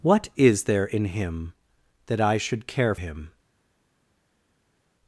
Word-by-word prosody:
What 200 +7 +3
is 120 -8 +6
there 100 -3 +1
in 105 0 -2
him 85 -4 -6 0.5
that 115 - -2
I 105 0 +3
should 110 +2 -4
care 120 -7 0
him?" 80 -3 -12
105 Hz, 120 wpm, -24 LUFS, 90-115 Hz, 0.5 s, is